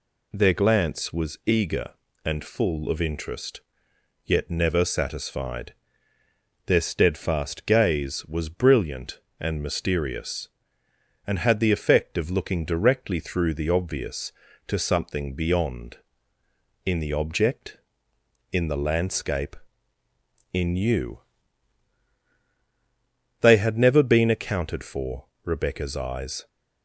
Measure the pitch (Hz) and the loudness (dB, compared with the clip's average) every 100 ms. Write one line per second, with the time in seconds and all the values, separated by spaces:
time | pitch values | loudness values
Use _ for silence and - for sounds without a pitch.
0 | _ _ _ 101 101 85 101 110 82 - | _ _ _ 2 2 4 4 4 2 -4
1 | - 82 78 - - 113 92 73 58 _ | -6 -4 -4 -4 0 2 2 -2 -6 _
2 | _ _ - 78 - - 107 78 78 78 | _ _ -4 -4 -6 -2 -2 0 -2 -2
3 | 82 73 - 62 - - _ _ _ _ | -2 -4 -8 -10 -10 -16 _ _ _ _
4 | _ _ - 85 - 82 82 85 90 - | _ _ 0 0 0 -2 2 2 0 -2
5 | 69 73 - 73 64 60 - _ _ _ | -4 -6 -8 -8 -6 -8 -12 _ _ _
6 | _ _ _ _ _ _ - 90 - - | _ _ _ _ _ _ 0 0 0 2
7 | 92 78 - 78 71 - - 113 101 76 | 2 2 -4 -2 -4 -10 2 4 4 0
8 | 69 - - 82 80 - 127 131 80 65 | -4 -8 -6 -6 -6 2 6 6 2 -6
9 | 62 - _ _ 82 76 73 - 98 90 | -12 -16 _ _ -4 -4 -4 -4 -2 -2
10 | 71 58 - - - _ _ _ _ _ | -2 -6 -10 -12 -14 _ _ _ _ _
11 | _ _ - 95 117 107 110 101 - 131 | _ _ -6 0 2 2 2 2 4 4
12 | - - 80 92 - 87 80 85 110 135 | 4 -6 -2 -4 -2 -4 -2 2 2 2
13 | - 87 - 90 85 76 78 90 87 73 | -4 -6 -4 -2 0 0 0 0 -2 -8
14 | 57 - - _ _ - - 98 - 87 | -8 -10 -12 _ _ -20 -6 -4 0 -2
15 | - 73 71 67 80 87 76 62 58 - | -2 -6 -6 -4 0 0 0 -6 -14 -18
16 | _ _ _ _ _ _ _ _ - 87 | _ _ _ _ _ _ _ _ -2 -2
17 | 76 73 78 - 110 - - - _ _ | 0 -2 -2 0 0 0 -16 -20 _ _
18 | _ _ _ _ _ 92 82 71 73 80 | _ _ _ _ _ -2 0 -2 0 0
19 | 92 - - 71 71 - - _ _ _ | -2 -4 -4 -4 -6 -10 -20 _ _ _
20 | _ _ _ _ _ 92 87 90 107 104 | _ _ _ _ _ -2 0 0 0 0
21 | 60 55 _ _ _ _ _ _ _ _ | -2 -12 _ _ _ _ _ _ _ _
22 | _ _ _ _ _ _ _ _ _ _ | _ _ _ _ _ _ _ _ _ _
23 | _ _ _ _ 117 110 113 110 123 143 | _ _ _ _ 8 8 6 4 6 6
24 | 127 117 113 113 - 98 80 78 - - | 6 4 4 0 -2 -4 -2 -6 -8 -6
25 | 64 64 _ _ - 78 73 - 73 71 | -6 -8 _ _ -4 -2 -2 -4 -6 -4
26 | 64 64 65 - - _ _ _ | -6 -6 -8 -10 -14 _ _ _